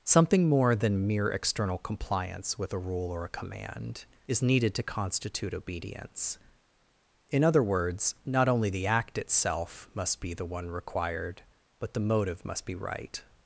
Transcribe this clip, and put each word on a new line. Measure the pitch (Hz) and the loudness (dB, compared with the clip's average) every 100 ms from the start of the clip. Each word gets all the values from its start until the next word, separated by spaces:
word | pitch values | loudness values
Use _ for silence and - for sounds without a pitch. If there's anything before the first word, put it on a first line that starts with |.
Something | - 165 165 190 170 | 6 6 8 6 6
more | 139 123 | 6 6
than | 113 110 98 98 | 4 4 4 2
mere | 104 104 | 2 0
external | 101 - - 101 90 | 0 -2 0 -2 -2
compliance | - 110 - 95 92 90 - - | -4 -6 -2 -2 -2 -6 -6 -4
with | 95 | -4
a | 95 | -4
rule | 92 90 90 | -4 -4 -4
or | 87 | -4
a | 87 | -6
command | - 95 98 101 - 117 117 - _ - | -8 -10 -10 -10 -10 -10 -10 -16 _ -4
is | 123 | 0
needed | 127 131 113 | 4 4 4
to | - | 0
constitute | - - 95 - - - 98 | -6 -4 -4 -4 -6 -6 -6
obedience. | 90 - 87 90 - - - - - - _ _ _ _ _ _ _ _ | -6 -6 -8 -8 -10 -12 -8 -8 -8 -16 _ _ _ _ _ _ _ _
In | 139 | 2
other | 160 156 | 6 4
words, | 107 95 87 90 - - | 4 2 0 -2 -4 -4
not | - 131 127 | -2 2 4
only | 120 104 | 4 2
the | 98 95 | 0 2
act | 113 - - | 2 0 -6
itself | - - 95 80 85 - - | -2 0 0 -2 -4 -10 -10
must | 104 90 - | -6 -4 -4
be | 87 | -6
the | 85 | -6
one | 87 87 87 | -6 -6 -6
required, | 85 - 92 85 85 85 92 - _ _ _ | -8 -4 -4 -2 -4 -6 -10 -18 _ _ _
but | - | -6
the | 110 | -2
motive | 104 110 95 85 | 2 2 0 -4
must | - 92 | -6 -8
be | - | -6
right. | 90 95 98 - - - _ | -6 -6 -8 -8 -14 -16 _